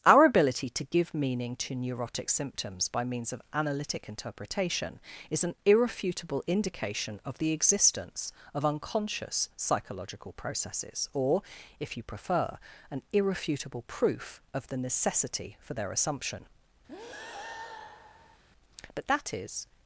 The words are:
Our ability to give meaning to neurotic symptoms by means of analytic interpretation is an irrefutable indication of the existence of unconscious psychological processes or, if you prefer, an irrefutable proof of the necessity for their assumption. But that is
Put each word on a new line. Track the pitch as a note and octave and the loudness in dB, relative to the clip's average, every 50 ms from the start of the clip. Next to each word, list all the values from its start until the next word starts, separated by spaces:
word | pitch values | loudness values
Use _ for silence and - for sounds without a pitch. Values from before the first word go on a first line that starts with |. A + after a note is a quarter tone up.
| - | 10
Our | E3 G#3 C4+ D#4+ | 10 12 12 12
ability | D4+ A#3+ G3 D3+ C3+ A#2+ - - B2 | 10 10 8 6 6 4 0 -4 -4
to | _ - C#3+ | _ -6 -6
give | - - E3+ E3+ - - | 2 2 2 2 2 0
meaning | D#3 C#3+ C3 B2+ B2 B2 A#2+ B2 | 0 0 2 0 0 -2 -4 -4
to | - - - C3+ | -6 -6 -4 -4
neurotic | B2+ B2+ B2 B2+ A#2 A#2+ - - - - - | -2 -2 -2 -2 -4 -4 -4 -6 -6 -2 -2
symptoms | - - D3 C3 - - - G#2 F#2 F#2 - - | -2 -2 -2 -4 -4 -6 -8 -8 -4 -4 -4 -2
by | - A#2+ B2 | 0 -2 -2
means | B2 B2 A#2+ A#2 - | -2 -4 -4 -4 -6
of | B2+ A2+ - _ - | -8 -8 -10 _ -2
analytic | D3 D#3 D3 C#3+ C#3+ D3 - - - - | -2 0 0 -2 -2 -4 -4 -6 -6 -6
interpretation | - G#2+ - - A#2 - - G2+ - - G#3 F#3+ F3 - - - - - - - - - - - - | -8 -10 -8 -8 -10 -8 -8 -10 -6 -2 -2 0 0 0 -2 -4 -4 -8 -12 -16 -18 -16 -16 -6 -4
is | - - - | -2 -2 -2
an | F3 E3+ _ _ | -2 -4 _ _
irrefutable | G3+ G#3 A3+ B3 A#3 - - - F#3 F3 - - D#3+ C#3+ C3+ - | 8 8 8 6 2 0 -2 -2 -2 -2 -2 -6 -4 -4 -2 0
indication | - F3 G#3 G#3 F#3 - - - G#2 G#2 - - - G#2 G2 _ | 2 0 2 0 -2 -4 -4 -4 -4 -4 -4 -6 -6 -8 -8 _
of | - - | -8 -4
the | - D#3 D#3 | -2 0 0
existence | D#3+ D#3+ - - G3 G3+ G3 - - G#2+ F2+ - _ - - - - - - - - | 2 4 4 4 4 6 4 4 4 2 -8 -8 _ -10 -10 -10 -12 -14 -20 -8 -4
of | D3 C#3 | 2 2
unconscious | D3+ D3 D3+ - - - A3 G#3 G#3 - - - - - - - - _ | 2 2 0 -6 -2 -2 -2 0 0 -4 -6 -6 -4 -2 -2 -2 -4 _
psychological | - - - D3 G#2 - - G2+ F#2 F2+ - - - - F#2+ | -8 0 0 0 0 0 -6 -8 -8 -8 -8 -10 -12 -12 -14
processes | - - - B2+ D3 - - A#2+ - - - - - - - - | -12 -8 -8 -6 -4 -4 -6 -6 -6 -8 -8 -8 -6 -6 -6 -4
or, | _ C#3+ C3 C3 D#3 G3 - - - - - - - _ | _ 0 2 4 2 2 0 -6 -18 -18 -20 -20 -10 _
if | D3 - - | -10 -8 -8
you | A#2+ - | -10 -8
prefer, | - A2 G2+ - - F3+ E3 A#2+ - - - - - - - - - | -8 -10 -10 -2 0 2 2 2 0 -4 -12 -16 -20 -20 -20 -14 -8
an | D3 C3 - _ | -8 -8 -8 _
irrefutable | - G3+ G3 G3 F#3 - - - D3+ C#3 - C#3 - A#2+ - - | 0 2 2 2 0 -2 -2 -2 -2 -2 -4 -8 -10 -10 -10 -10
proof | - - B3+ F#3+ A2 A2+ - - - - _ _ - | 0 2 2 2 2 0 -8 -14 -16 -18 _ _ -8
of | C#3 - - | -8 -6 -4
the | C3+ | -6
necessity | C3 B2+ B2+ - - - - - - - - - - F2+ G2+ A2 _ | -4 -4 -4 -4 -2 -2 0 0 0 -2 -2 -4 -8 -8 -10 -14 _
for | - - | -12 -8
their | C#3 A#2 G#2 F#2 | -6 -4 -4 -2
assumption. | F#2+ - - D#3+ D3 B2+ - - - F2+ - - _ _ _ _ _ _ _ - C#4 F#4+ A#4 A#4 - - A5 A#5 A5+ G5+ G#5+ A5+ A5+ A5+ A5+ A5+ A5+ A5 G#5+ G#5+ - - - - - - - - - _ _ _ _ _ _ _ _ - - - - | -2 0 0 0 -2 -4 -6 -6 -8 -8 -12 -16 _ _ _ _ _ _ _ -18 -16 -16 -14 -14 -14 -12 -12 -12 -12 -12 -10 -10 -10 -10 -12 -12 -14 -14 -16 -18 -18 -20 -20 -20 -20 -20 -20 -20 -20 _ _ _ _ _ _ _ _ -18 -18 -8 -8
But | - - - | -8 0 0
that | C4+ D4 - - | -2 0 0 -6
is | - - F#2+ - - - - _ _ _ _ | -6 -6 -8 -8 -10 -12 -12 _ _ _ _